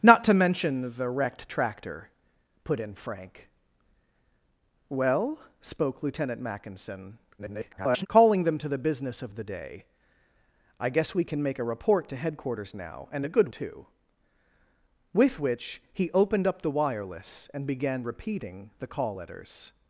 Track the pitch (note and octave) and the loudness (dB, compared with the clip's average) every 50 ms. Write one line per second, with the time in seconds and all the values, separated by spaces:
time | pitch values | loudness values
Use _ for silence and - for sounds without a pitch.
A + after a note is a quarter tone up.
0 | - A3+ A#3 A3 - A3 G3+ F#3+ F#3 F3 F3+ - - D#3 C3+ C3 B2+ B2 A#2 A#2+ | 12 10 10 10 8 6 6 6 6 4 4 2 0 -2 0 -2 -4 -6 -4 -4
1 | B2+ B2 B2+ C3+ C3+ B2 - - - - - - C3 A2 G#2+ - - F#2 D2 E2 | -4 -2 0 0 -2 -2 -2 -6 -14 -8 -2 -2 -2 -2 -2 -6 -10 -10 -10 -10
2 | - - _ _ _ _ _ _ _ _ _ _ _ - D#3 A2 A2 G#2 G2+ - | -12 -18 _ _ _ _ _ _ _ _ _ _ _ -4 -2 -2 -2 -8 -10 -12
3 | - A#2+ G#2+ F#2+ F#2 F#2+ _ - - _ _ _ _ _ _ _ _ _ _ _ | -10 -10 -10 -10 -12 -16 _ -20 -20 _ _ _ _ _ _ _ _ _ _ _
4 | _ _ _ _ _ _ _ _ _ _ _ _ _ _ _ _ _ _ C#3 C3 | _ _ _ _ _ _ _ _ _ _ _ _ _ _ _ _ _ _ -2 0
5 | C3 C3 C3 D#3 G#3+ C#4+ D#4 - - - _ _ - - - - D#3+ C3+ C3 - | 2 2 2 2 0 -2 -6 -8 -12 -20 _ _ -14 -14 -2 -2 -2 -2 -2 -4
6 | - C#3+ - - D3+ B2+ A#2+ A#2 B2 A#2 G2+ G#2 - G#2+ F#2+ F#2 - - G2 F#2+ | -6 -6 -4 -4 -4 -4 -4 -6 -6 -6 -6 -8 -10 -14 -14 -12 -10 -10 -10 -12
7 | F#2+ G2+ A#2 - _ _ _ - G2+ G2+ G2+ - - - - - F#2+ - - - | -12 -16 -18 -20 _ _ _ -14 -12 -10 -8 -10 -10 -12 -12 -4 0 0 0 0
8 | F#3+ - - A3 A#3 A3 G#3 F#3 F3 E3 D#3 D3 D#3 D3 C#3 C3 B2 D#3 D3+ B2+ | -2 6 8 8 10 10 6 4 2 2 0 0 -2 -4 -4 0 0 -2 -2 0
9 | C3+ C3 A#2 - C3+ G#2+ G#2 A2+ G#2 G2+ F#2+ F2 D#2 B1 C#2+ F#2+ - _ _ _ | -4 -6 -6 -8 -10 -10 -10 -10 -8 -8 -8 -8 -8 -10 -12 -16 -18 _ _ _
10 | _ _ _ _ _ _ _ _ _ _ _ _ _ _ _ _ A#2 B2+ B2+ D#3+ | _ _ _ _ _ _ _ _ _ _ _ _ _ _ _ _ -4 0 2 2
11 | D#3 - - F#3 - - D#3 D3 D3 C#3 C3 - A#2+ A#2 A#2 - - - G#3 F3+ | 0 2 0 0 0 0 -2 -2 -2 -2 -2 -2 -2 -4 -4 -2 4 4 4 4
12 | D3+ - C#3 B2 D3+ E3 D#3 - - C3+ A#2 G#2+ G2+ - - G2+ F2 E2 - - | 2 -4 -8 -4 -4 -4 -4 -4 -6 -4 -4 -4 -6 -10 -10 -10 -10 -10 -10 -12
13 | - - - C#3+ C#3 D3+ - - G3 B2+ - - B2+ F2 D2 C#2 C2 _ _ _ | -12 -8 -4 -4 -4 2 4 4 4 4 0 -8 -10 -10 -10 -14 -20 _ _ _
14 | _ _ _ _ _ _ _ _ _ _ _ _ _ _ _ _ _ _ _ _ | _ _ _ _ _ _ _ _ _ _ _ _ _ _ _ _ _ _ _ _
15 | _ _ - F#3 C4 C4 - - C#3+ C3 A#2+ A#2 - - - - _ _ _ - | _ _ 4 6 6 6 4 0 0 -2 0 -2 -6 -12 -12 -12 _ _ _ -2
16 | F#3 E3 - F#3+ G3 G3 A3 G3 F#3 F#3+ F3+ - - D#3+ C#3 D3 D3+ C#3+ B2 G#2 | -2 2 4 4 4 4 2 0 0 0 -2 0 -4 -2 0 0 0 0 -2 -4
17 | G2+ F#2 F2 E2 F#2+ - - - - - - C#3+ C#3 C#3 C#3 B2+ C#3+ C3+ C3 B2+ | -6 -8 -10 -12 -12 -12 -14 -14 -14 -10 -8 -6 -4 -4 -2 -2 -2 -2 -2 -2
18 | A#2 A#2+ A2+ - - A3 G#3+ G3 - F#2 F#2 G2 G2 - _ _ B2+ - - D3+ | -4 -6 -8 -8 -8 -6 -6 -6 -8 -10 -12 -14 -16 -18 _ _ -12 -8 -4 -4
19 | C3 A2 G2+ F#2+ F2 - F2+ F2+ F#2 - - - - - _ _ _ | -2 -2 -4 -6 -10 -12 -12 -16 -14 -14 -14 -16 -16 -16 _ _ _